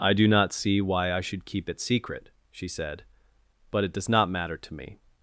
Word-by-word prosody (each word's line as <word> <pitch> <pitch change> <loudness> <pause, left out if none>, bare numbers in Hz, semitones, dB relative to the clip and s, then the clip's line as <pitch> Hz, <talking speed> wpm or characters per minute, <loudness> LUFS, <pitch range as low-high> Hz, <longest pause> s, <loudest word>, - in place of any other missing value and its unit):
"I 95 - +6
do 105 +2 +6
not 100 -4 +6
see 100 -1 +1
why 90 -2 0
I 90 - 0
should 95 -1 -7
keep 100 - -6
it - - -7
secret," 125 -1 -2 0.2
she 90 - -9
said; 90 - -7 0.7
"but 105 - +2
it 95 - -2
does 100 0 -5
not 110 -5 +5
matter 85 -3 -4
to - - -17
me." - - -14
95 Hz, 220 wpm, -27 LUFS, 90-105 Hz, 0.7 s, I